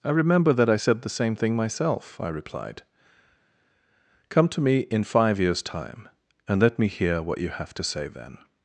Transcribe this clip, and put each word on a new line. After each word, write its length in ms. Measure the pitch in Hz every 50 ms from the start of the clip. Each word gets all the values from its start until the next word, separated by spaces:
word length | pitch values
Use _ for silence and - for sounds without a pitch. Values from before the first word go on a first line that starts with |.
| -
"I 60 | 143
remember 420 | 147 165 156 165 175 180 165 160 131
that 160 | 120 120 113
I 80 | 110
said 260 | 107 - 123 117 117 -
the 120 | 107 -
same 200 | - 120 113 110
thing 200 | 107 113 110 113
myself," 640 | 113 113 110 - - 156 165 120 - - - - -
I 100 | - 82
replied. 520 | 80 156 - - - 62 52 53 - - _ _ _ _ _ _ _ _ _ _ _ _ _ _ _ _ _ _ _ _ _ _ _ _ _ _ _ _ _
"Come 220 | _ - 160 160 170
to 100 | - -
me 200 | 143 131 135 135 - -
in 120 | 110 107 104
five 360 | - - 117 113 110 104 98
years' 220 | 92 90 87 -
time 480 | - - - 85 67 50 - - 107 - _ _ _ _ _ _ _
and 140 | - 101 98
let 180 | 113 117 -
me 100 | - 110
hear 340 | 101 - - 92 87 85 82
what 160 | 80 85 78
you 100 | - 87
have 260 | 82 - - 80 - -
to 80 | - -
say 240 | - - 78 73
then." 300 | 73 71 65 58 65 62 - _ _ _ _